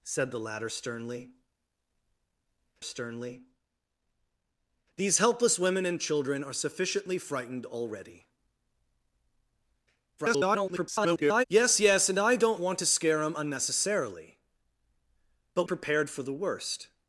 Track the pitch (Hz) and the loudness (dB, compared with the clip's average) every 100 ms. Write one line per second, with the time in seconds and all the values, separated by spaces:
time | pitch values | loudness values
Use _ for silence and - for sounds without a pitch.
0 | - - 131 117 110 107 110 - 127 117 | -6 -4 -4 -4 -8 -6 -6 -8 -8 -8
1 | 117 123 127 _ _ _ _ _ _ _ | -8 -10 -12 _ _ _ _ _ _ _
2 | _ _ _ _ _ _ _ _ - - | _ _ _ _ _ _ _ _ -14 -8
3 | 120 117 123 127 - _ _ _ _ _ | -8 -8 -10 -12 -20 _ _ _ _ _
4 | _ _ _ _ _ _ _ _ _ - | _ _ _ _ _ _ _ _ _ -4
5 | 196 - 226 240 240 - 185 190 180 170 | 0 4 4 4 2 4 2 2 0 -2
6 | - 151 135 139 139 123 147 - 185 202 | 0 0 0 -4 -4 -6 -6 -2 -2 -2
7 | 185 185 - 135 120 127 113 117 117 104 | -2 -6 -4 -6 -6 -8 -8 -6 -6 -8
8 | 101 85 _ _ _ _ _ _ _ _ | -12 -20 _ _ _ _ _ _ _ _
9 | _ _ _ _ _ _ _ _ _ _ | _ _ _ _ _ _ _ _ _ _
10 | _ _ 226 220 185 208 196 180 170 - | _ _ 2 4 4 4 2 -2 -2 2
11 | 208 170 147 220 254 202 240 - 208 196 | 2 4 4 4 4 4 4 4 6 6
12 | - 190 214 247 226 196 180 180 160 - | 4 2 4 4 2 2 -2 -2 0 2
13 | 160 156 156 160 147 131 - - 190 208 | 2 2 0 -2 -4 -4 -2 -2 0 0
14 | 120 87 78 _ _ _ _ _ _ _ | -2 -8 -18 _ _ _ _ _ _ _
15 | _ _ _ _ _ - 180 180 147 151 | _ _ _ _ _ -4 -2 -4 -2 -2
16 | 147 - 131 139 185 98 - - - _ | -2 -6 -8 -6 -6 -6 -8 -10 -12 _